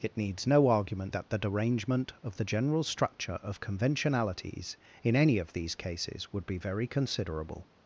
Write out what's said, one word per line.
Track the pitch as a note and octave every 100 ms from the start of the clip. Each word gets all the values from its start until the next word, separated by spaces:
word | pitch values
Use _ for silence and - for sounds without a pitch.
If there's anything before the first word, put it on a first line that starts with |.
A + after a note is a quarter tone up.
It | A2 -
needs | G2+ F#2 B2+
no | C#3+ C3+
argument | G#2+ G2 F#2+ F#2+
that | G2 -
the | G#2+
derangement | G#2 G2+ A2+ A#2+ G2 B2+ C3 -
of | A#2+
the | -
general | G#2+ G#2 C3+ D#3
structure | D3+ - C3+ - - F2
of | G#2 G2
conventionalities | - G2 B2 D3 D3+ C3 G#2+ - F#2 - F2+ - - -
in | A#2
any | B2 D#3 G#2+
of | E2
these | F2 E2+
cases | - F#2 F2 - - -
would | G2+
be | F2+ F#2
very | G2 G2 A#2+
considerable. | C#3+ C3 - F2 D#2 D#2+ D#2+ - _